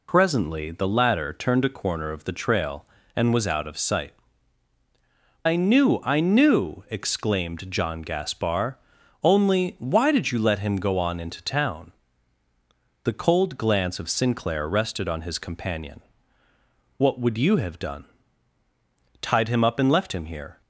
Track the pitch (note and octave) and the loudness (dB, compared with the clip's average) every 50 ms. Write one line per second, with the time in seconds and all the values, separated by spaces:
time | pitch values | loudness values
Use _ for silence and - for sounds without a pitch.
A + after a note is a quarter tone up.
0 | _ - - F3+ F#3+ F#3 D3+ A#2+ F2 D2+ D#2+ D#2 D#2 D#2 E2+ - G2 F#2+ G#2 A#2+ | _ 2 4 4 4 4 2 0 0 0 -4 -6 -6 -6 -4 -2 -2 0 2 2
1 | B2 B2 G#2+ E2 D2 D2 D#2 _ - B2+ B2 B2+ B2+ C3 - - - F#2+ E2+ D#2+ | 2 2 2 0 -2 -6 -6 _ 0 2 2 2 2 0 -4 -2 -4 -2 -2 -2
2 | D#2 D#2 D#2 D#2 - - F2 - - - A#2 G2 D#2+ C#2+ C#2+ D2 - _ _ _ | -4 -6 -8 -6 -6 -8 -6 -4 -2 0 0 0 0 -2 -6 -10 -14 _ _ _
3 | _ _ _ - A#2 A#2+ A#2 A#2+ G#2 F#2+ D#2 D2+ D2+ D2+ D2+ - - - G#2+ F2 | _ _ _ 0 2 2 2 2 0 0 -2 -2 -4 -6 -8 -8 -4 -2 -2 -2
4 | C#2+ - _ _ _ _ _ _ _ _ _ _ _ _ _ _ _ _ _ _ | -4 -6 _ _ _ _ _ _ _ _ _ _ _ _ _ _ _ _ _ _
5 | _ _ _ _ _ _ _ _ _ E3 E3 F3 F3+ G3 A#3 C4+ C#4+ G#3+ B2 - | _ _ _ _ _ _ _ _ _ 0 2 2 4 4 6 6 6 4 2 2
6 | - A#2+ C#3 D3+ E3 F3+ G3+ A#3+ D4 D4+ B3+ C#3+ F#2+ D#2 D#2+ - - _ A2+ F#2+ | 0 0 0 2 4 4 6 6 6 6 4 4 0 -2 -6 -12 -10 _ -8 -6
7 | - - - - - A2 G#2 F#2+ F2 E2+ E2+ D#2+ F#2 F#2 F2+ G#2 F2 E2 E2 E2 | -4 -6 -6 -2 0 0 0 0 0 -4 -6 -8 -10 -6 -2 -2 -2 -2 -4 -8
8 | D#2+ D#2+ D#2+ D2+ D2 - - _ - E2+ E2 F#2 G#2+ B2+ C3 _ _ _ _ _ | -6 -6 -6 -6 -6 -8 -6 _ -2 -2 0 0 -2 -2 -6 _ _ _ _ _
9 | _ _ _ _ - E3 G3 G3+ G3+ G3 F#3+ F#3 F#3 F3+ - _ A#2+ B2+ D#3 A3 | _ _ _ _ 2 4 4 6 4 4 2 2 0 -2 -4 _ -6 0 2 2
10 | B3+ D4+ D4+ A#3+ D3+ - B2 A#2 A2 A2 G#2 G2 G2+ G#2+ G2+ F#2 F#2 G2+ F#2+ F#2 | 4 4 2 2 0 0 -2 2 2 2 2 2 0 -2 -2 0 0 0 0 0
11 | F2 F2 F2 E2+ E2+ E2 - - - - C3 C#3+ D3 B2 E2 D#2 E2+ F2 _ _ | 0 -2 -2 -4 -8 -8 -10 -10 -8 -4 -2 -2 -2 -2 -6 -8 -14 -20 _ _
12 | _ _ _ _ _ _ _ _ _ _ _ _ _ _ _ _ _ _ _ _ | _ _ _ _ _ _ _ _ _ _ _ _ _ _ _ _ _ _ _ _
13 | _ B2 A2 - - - E3+ F3+ F#3+ F#3 D3 - A2+ A2 G#2+ G2 F#2 F2+ - - | _ -4 -4 2 2 4 4 4 2 0 -2 -2 0 2 2 2 0 -2 -4 -6
14 | F2 - - - C3 B2+ A#2 - - F2+ D#2+ D2+ D2+ D#2 F#2 G#2 A2 A2 - - | -8 -6 -2 0 0 0 0 -2 -4 -4 -2 -2 -2 0 0 -2 -2 -2 -6 -6
15 | G2 E2+ E2 E2 E2 E2+ D#2+ - - - E2+ - - F#2+ E2+ D#2+ D#2 C#2+ - - | -4 -4 -4 -4 -4 -6 -8 -8 -8 -8 -10 -6 -6 -6 -6 -6 -8 -12 -16 -18
16 | _ _ _ _ _ _ _ _ _ _ _ _ _ _ _ _ _ _ _ _ | _ _ _ _ _ _ _ _ _ _ _ _ _ _ _ _ _ _ _ _
17 | C3+ C#3 - B2 A#2+ A#2+ A2 A2 C3 F3+ A3 E3+ G#2 F2 D#2+ - - D2+ C#2+ D2 | 2 2 2 2 -2 -2 0 2 2 2 2 2 0 -4 -6 -6 -8 -8 -8 -10
18 | - _ _ _ _ _ _ _ _ _ _ _ _ _ _ _ _ _ _ _ | -14 _ _ _ _ _ _ _ _ _ _ _ _ _ _ _ _ _ _ _
19 | _ _ _ _ - - - A2+ A2+ A2 A#2+ A#2+ A#2 A#2 - - C3+ C3 D3 F#3 | _ _ _ _ -4 0 0 0 0 2 2 2 2 2 2 2 2 2 2 2
20 | - - - F2+ D#2+ D#2+ E2 D2+ C#2+ - - _ _ | 0 -2 -8 -8 -8 -8 -10 -10 -12 -14 -16 _ _